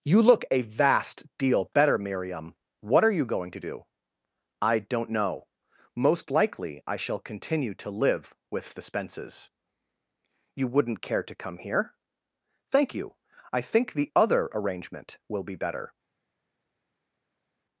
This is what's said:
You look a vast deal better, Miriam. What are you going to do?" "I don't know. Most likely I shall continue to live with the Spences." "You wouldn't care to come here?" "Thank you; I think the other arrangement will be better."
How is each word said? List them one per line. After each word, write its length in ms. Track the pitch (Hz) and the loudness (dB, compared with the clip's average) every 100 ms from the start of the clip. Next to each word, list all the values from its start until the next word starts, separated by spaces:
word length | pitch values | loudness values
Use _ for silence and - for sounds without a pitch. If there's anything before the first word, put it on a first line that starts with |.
You 200 | 143 202 | 4 6
look 220 | 220 247 - | 8 6 4
a 140 | 135 | 0
vast 640 | 113 110 139 120 - - - - | 0 2 4 4 0 -14 -20 -2
deal 280 | 135 110 | 2 2
better, 340 | 92 143 147 113 | 2 4 4 2
Miriam. 560 | 101 95 92 87 80 _ _ _ | -2 -4 -4 -6 -10 _ _ _
What 260 | 104 139 | 2 4
are 60 | 220 | 4
you 120 | 190 | 2
going 280 | 117 107 87 | 0 -2 -4
to 80 | 95 | -8
do?" 300 | 85 67 - _ _ _ _ _ _ _ | -8 -10 -14 _ _ _ _ _ _ _
"I 180 | 110 113 | 0 0
don't 300 | 101 117 113 | 0 -4 -2
know. 400 | 110 101 73 _ _ _ _ _ | 0 0 -4 _ _ _ _ _
Most 380 | - 135 170 - | 0 2 2 0
likely 540 | 139 214 - 87 71 - | 2 2 -2 -8 -8 -8
I 120 | 101 | -6
shall 200 | - 104 | -4 -6
continue 560 | - 107 - 160 123 | -6 -12 -4 -2 -2
to 160 | 95 110 | -6 -10
live 460 | 101 135 87 73 _ _ | 0 0 0 -4 _ _
with 220 | 101 - | -8 -6
the 80 | - | -14
Spences." 680 | - 104 92 - 69 - - _ _ _ _ _ _ _ _ _ _ | -8 -8 -8 -10 -12 -16 -20 _ _ _ _ _ _ _ _ _ _
"You 140 | - 131 | -6 0
wouldn't 340 | 135 120 110 | 2 2 -4
care 220 | - 110 | -2 -2
to 180 | - - | -2 -10
come 180 | 95 87 | -10 -10
here?" 360 | 101 127 220 _ _ _ _ _ _ _ _ | -4 -2 -2 _ _ _ _ _ _ _ _
"Thank 220 | 269 285 | 0 2
you; 220 | 107 67 _ _ - - | -4 -8 _ _ -20 -6
I 80 | 127 | -6
think 320 | - 220 247 | 2 0 2
the 180 | 147 147 170 | -2 0 2
other 320 | 220 127 82 | 4 2 2
arrangement 680 | 110 101 92 - 80 - - _ | -2 -2 -4 -10 -14 -16 -20 _
will 160 | 104 | -6
be 100 | 92 | -6
better." 380 | 92 87 71 50 _ _ _ _ _ _ _ _ _ _ _ _ _ _ _ _ _ _ _ | -6 -6 -6 -10 _ _ _ _ _ _ _ _ _ _ _ _ _ _ _ _ _ _ _